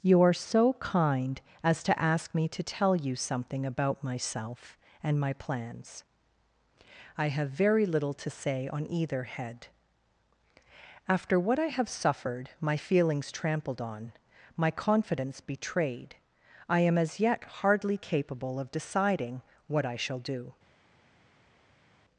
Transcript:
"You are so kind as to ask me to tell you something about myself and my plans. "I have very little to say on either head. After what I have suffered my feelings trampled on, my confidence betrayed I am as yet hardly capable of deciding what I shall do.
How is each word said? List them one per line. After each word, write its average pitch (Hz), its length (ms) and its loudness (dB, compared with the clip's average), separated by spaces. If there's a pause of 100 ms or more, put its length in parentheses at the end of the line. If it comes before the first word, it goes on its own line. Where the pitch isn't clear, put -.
"You 185 200 8
are 180 100 6
so 226 400 2
kind 135 640 0 (240)
as 165 200 2
to - 180 2
ask 160 320 0
me 160 140 0
to - 160 -6
tell 190 320 2
you 139 200 -2
something 135 520 -4
about 139 360 -2
myself 123 760 -8 (240)
and 151 160 2
my 139 120 0
plans. 123 720 -8 (1160)
"I 151 100 0
have 147 220 -2
very 208 360 4
little 147 280 0
to - 160 -6
say 135 400 -4
on 147 160 -4
either 151 380 -2
head. 120 440 -10 (1400)
After 190 320 2
what 220 220 2
I 320 60 0
have 254 240 -2
suffered 127 600 -2 (120)
my 151 160 0
feelings 160 520 2
trampled 156 520 -4
on, 110 320 -8 (420)
my 165 140 2
confidence 160 720 0
betrayed 135 760 -4 (540)
I 175 100 4
am 175 180 6
as 165 220 0
yet 226 240 2 (160)
hardly 202 380 2
capable 131 600 -4
of 135 140 -6
deciding 156 680 -2 (260)
what 147 160 0
I 120 140 -4
shall 127 220 -4
do. 127 340 -8 (1600)